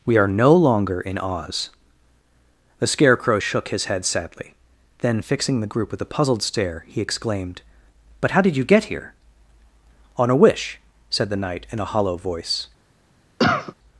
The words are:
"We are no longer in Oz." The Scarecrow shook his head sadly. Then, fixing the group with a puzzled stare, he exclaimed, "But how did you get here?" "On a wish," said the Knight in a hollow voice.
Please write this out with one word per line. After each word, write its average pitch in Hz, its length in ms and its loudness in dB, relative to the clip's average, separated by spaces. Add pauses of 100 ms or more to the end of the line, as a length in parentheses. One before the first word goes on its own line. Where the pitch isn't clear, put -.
"We 117 120 2
are 101 100 4
no 113 260 4
longer 107 480 2
in 95 160 -6
Oz." 90 520 -6 (1080)
The 120 80 0
Scarecrow 123 520 4
shook - 300 -4
his - 180 -6
head 95 200 -4
sadly. - 500 -6 (440)
Then, 113 220 0
fixing 139 400 -2
the 107 60 -4
group 104 260 -4
with 101 100 -8
a 98 40 -6
puzzled 131 360 0
stare, 87 460 -4
he 113 140 -6
exclaimed, 98 600 -6 (580)
"But 135 120 -2
how 196 100 4
did 185 140 2
you 131 80 0
get 208 220 4
here?" - 300 -10 (1040)
"On 120 120 2
a 127 60 4
wish," - 440 4 (300)
said 107 200 -2
the 101 80 -2
Knight 90 340 -6
in 117 80 -6
a 98 60 -4
hollow 95 320 0
voice. 85 500 -6 (1300)